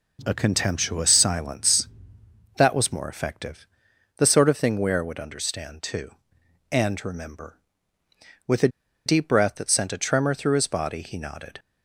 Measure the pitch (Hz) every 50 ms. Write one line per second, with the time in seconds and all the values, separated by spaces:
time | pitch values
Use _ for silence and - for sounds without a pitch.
0 | _ _ _ - - 110 101 - - 107 92 - - 101 90 85 - - 87 85
1 | 82 - - - - 98 87 85 78 69 69 65 - - - - - - - -
2 | - - - - - - - - _ _ _ - 139 135 - 135 120 - - 78
3 | 69 71 - - - 76 - _ - 69 76 - - _ _ _ _ _ _ _
4 | _ _ _ - 147 135 - 151 143 151 143 - - 120 107 101 101 95 95 87
5 | 82 82 80 78 76 78 - - - - - 90 78 73 76 78 - - - 90
6 | 69 - - _ _ _ _ _ _ _ _ _ _ _ - 131 110 104 101 90
7 | - 98 90 82 82 78 76 76 78 - _ _ _ _ _ _ _ _ _ _
8 | _ _ _ _ - - - _ _ - 127 - - 131 - _ _ _ _ _
9 | _ - 160 160 156 - 127 107 104 101 _ - - - - - 101 92 98 87
10 | - - - 135 139 143 139 - - 147 139 143 135 - - 87 78 76 - 82
11 | 82 - - 87 78 73 71 76 - - - - _ _ _ _